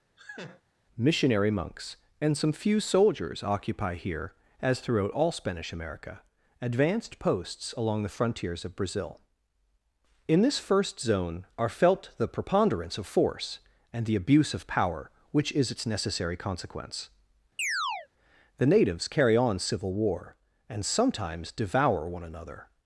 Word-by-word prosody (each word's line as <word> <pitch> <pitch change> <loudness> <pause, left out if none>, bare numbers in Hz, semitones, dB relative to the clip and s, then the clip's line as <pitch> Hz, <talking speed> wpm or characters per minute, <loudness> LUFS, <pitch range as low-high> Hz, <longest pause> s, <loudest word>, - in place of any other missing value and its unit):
Missionary 120 -6 +4
monks 105 -1 -5 0.2
and 150 0 +2
some 155 +1 +2
few 210 +7 +1
soldiers 200 +1 +3
occupy 100 -2 -2
here, 85 - -7 0.3
as 130 -1 +1
throughout 110 -6 0
all 160 +4 +2
Spanish 90 - -6
America, 80 -2 -11 0.4
advanced 145 - 0
posts - - -2
along 110 -2 -1
the 105 - -4
frontiers 110 -8 -3
of - - -12
Brazil. - - -5 1.1
In 160 +5 +6
this 275 +3 +4
first 195 0 +1
zone 95 - -1
are 115 0 0
felt 185 +2 +3
the - - 0
preponderance 200 +2 +1
of - - -7
force, - - 0 0.3
and 115 -1 -4
the 110 -1 +1
abuse 140 +10 +5
of - - -7
power, - - -1 0.2
which 150 0 +2
is 140 -6 +1
its - - -6
necessary 100 -5 -2
consequence. 95 -2 -8 1.5
The - - +3
natives 85 -1 +5
carry 110 -1 +5
on 120 -6 +3
civil 95 +1 -2
war, 110 +2 -2 0.3
and 100 - -7
sometimes 85 - 0
devour - - +1
one 85 0 -9
another. 85 0 -14
115 Hz, 135 wpm, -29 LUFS, 95-155 Hz, 1.5 s, In